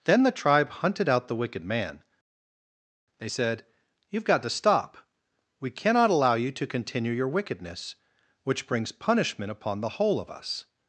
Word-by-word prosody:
Then 240 +6 +7
the 260 - +6
tribe 145 -7 +4
hunted 195 +4 -1
out 125 -1 +3
the 120 - -3
wicked 115 -7 -5
man. 110 +2 -4 1.2
They - - -8
said 115 -2 -2 0.4
you've 215 +2 -4
got - - +4
to 120 - -4
stop. 115 0 +2 0.6
We 130 - -5
cannot 230 - +4
allow 130 -9 +5
you 125 +4 -1
to 140 +1 -5
continue 120 -1 -3
your 130 +2 -1
wickedness, 90 - -5 0.5
which 135 0 -2
brings 115 -4 -2
punishment 190 - 0
upon 105 0 -6
the 115 - -2
whole 205 - +1
of - - -10
us. - - -7
125 Hz, 165 wpm, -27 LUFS, 115-190 Hz, 1.2 s, Then